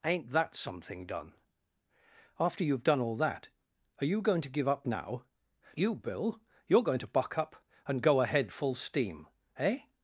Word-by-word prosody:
Ain't 165 Hz, -5 st, 0 dB
that 160 Hz, +3 st, +2 dB
something 90 Hz, +1 st, -8 dB
done? -, -, -8 dB, 1.1 s
After 175 Hz, +3 st, +1 dB
you've 140 Hz, -6 st, +1 dB
done 150 Hz, -3 st, +5 dB
all 115 Hz, -2 st, -1 dB
that -, -, -1 dB, 0.5 s
are -, -, 0 dB
you 200 Hz, +9 st, +1 dB
going 200 Hz, -6 st, +3 dB
to 140 Hz, -, -8 dB
give 140 Hz, +1 st, -1 dB
up 140 Hz, -1 st, +1 dB
now? 120 Hz, +2 st, -4 dB, 0.5 s
You, 210 Hz, +5 st, +2 dB
Bill! 225 Hz, 0 st, -4 dB, 0.3 s
You're 240 Hz, -, +7 dB
going 130 Hz, -, +1 dB
to 125 Hz, -, -8 dB
buck 130 Hz, -, 0 dB
up 155 Hz, 0 st, -1 dB, 0.3 s
and 135 Hz, -3 st, -1 dB
go 145 Hz, -4 st, +7 dB
ahead 120 Hz, -3 st, +2 dB
full 135 Hz, -3 st, -1 dB
steam. 95 Hz, -, -3 dB, 0.3 s
Eh?" -, -, 0 dB
140 Hz, 175 wpm, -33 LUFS, 125-160 Hz, 1.1 s, You're